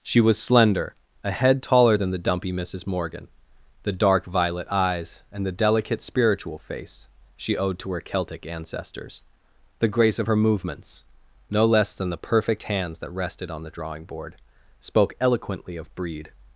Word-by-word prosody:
She 120 - +5
was 110 -1 +5
slender, 115 -5 +5 0.3
a - - -2
head 130 +1 +4
taller 125 -5 +6
than 100 -2 -1
the 95 - -2
dumpy 90 +2 -1
Missus 90 0 -5
Morgan. 90 -4 -5 0.6
The 100 - -1
dark 95 -1 +3
violet 90 -1 -1
eyes 90 -4 -1
and 100 -1 -5
the 95 - -2
delicate 110 +3 +1
spiritual 105 -10 +1
face - - -10 0.3
she - - -2
owed 95 -2 -1
to 95 - -6
her 90 - -3
Celtic - - -5
ancestors, 80 0 -7 0.6
the 115 - +4
grace 110 +1 +3
of 110 - -1
her 110 0 +2
movements, 105 -4 -1 0.5
no 105 +1 +4
less 110 -2 +4
than 95 -2 -4
the 85 - -4
perfect 110 -1 0
hands 90 -6 -3
that - - -9
rested 90 -1 -5
on 80 0 -8
the 80 - -10
drawing 80 -1 -9
board, - - -11 0.5
spoke - - +2
eloquently 100 -8 -1
of 80 - -12
breed. 80 -4 -7
95 Hz, 170 wpm, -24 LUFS, 90-110 Hz, 0.6 s, taller